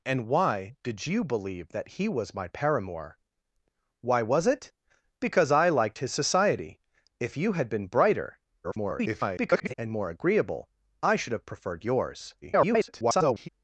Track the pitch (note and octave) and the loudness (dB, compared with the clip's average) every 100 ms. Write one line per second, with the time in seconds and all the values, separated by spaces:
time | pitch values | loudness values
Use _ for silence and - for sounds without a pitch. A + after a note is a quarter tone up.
0 | C3 C3 A2 D3 F#3 G#2 F#2+ C3+ - G#2 | -2 -2 2 2 2 0 -6 -10 -8 -6
1 | C#3+ G#3+ E3+ A#2 G2 F2+ E2 A2 - - | -4 -2 -2 -2 -4 -8 -8 -8 -8 -4
2 | G#3 C#3 G2+ G2 F2+ - D3 C#3 F#2+ E2 | -2 -2 -4 -6 -8 -4 0 0 -4 -8
3 | D#2 - _ _ _ _ _ _ _ _ | -12 -16 _ _ _ _ _ _ _ _
4 | A#2 A#2+ A2+ D3 F#3 C#4+ - _ _ _ | 2 2 4 2 2 -2 -6 _ _ _
5 | _ _ B3 - D3 C#3+ F3 C#3+ A2 - | _ _ 2 4 6 6 6 4 2 -2
6 | B2+ - C#3+ F#3 G3+ A2 E2 - _ _ | -6 -2 0 2 2 0 -6 -14 _ _
7 | _ _ A#2+ C#3 G#3 F3 A#2 A2 F#2+ A#2+ | _ _ -6 -2 -2 0 -2 -4 0 2
8 | G3+ C3 C2+ - _ _ - G#2+ G2+ - | 4 2 -4 -14 _ _ -8 -4 -4 -2
9 | G3 A2+ A2 F2+ - F3 - - A2+ A2 | -4 -2 -4 -2 0 0 0 -6 -4 -4
10 | F#2 E2+ E3+ G#3 G2+ C#2 - _ _ _ | -4 -2 0 0 0 -6 -10 _ _ _
11 | E3+ G#3+ - A2+ - G#2 G2 E2+ G#2 B2+ | 0 0 -2 -6 -8 -10 -8 -6 0 0
12 | D#2 - - - D#2 F#3 E3 A#3 - - | 0 -8 -18 -18 0 2 4 2 0 0
13 | A#2 F#3+ D#3 A#2+ - _ | 2 4 2 0 -6 _